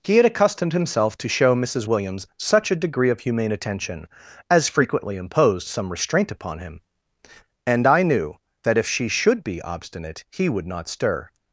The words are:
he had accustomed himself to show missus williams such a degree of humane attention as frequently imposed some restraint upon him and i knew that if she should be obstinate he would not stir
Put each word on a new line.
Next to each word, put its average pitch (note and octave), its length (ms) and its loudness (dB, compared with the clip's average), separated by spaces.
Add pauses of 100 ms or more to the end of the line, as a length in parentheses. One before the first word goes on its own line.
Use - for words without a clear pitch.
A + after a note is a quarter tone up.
he G3+ 140 4
had A#3+ 80 6
accustomed G3+ 480 2
himself A#2 460 0
to A#2 100 -6
show B2+ 240 4
missus B2 340 -2
williams G2 520 -2
such - 340 2
a F#3 60 2
degree C#3 340 0
of A#2 80 0
humane A2+ 320 -2
attention G2 560 -6 (420)
as E3+ 200 4
frequently A#2+ 480 0
imposed F#2+ 500 2
some F#2+ 240 -6
restraint E3+ 400 -2
upon E2+ 300 -10
him E2 220 -14 (840)
and A#2+ 180 2
i D#3+ 200 6
knew G2 340 0 (240)
that A2+ 160 2
if A2 80 0
she A#2+ 220 -4
should A3 340 0
be F2 180 -6
obstinate E2 680 -12
he F#3 180 -2
would F#2 200 -2
not F2 180 -8
stir F#2 440 -4 (220)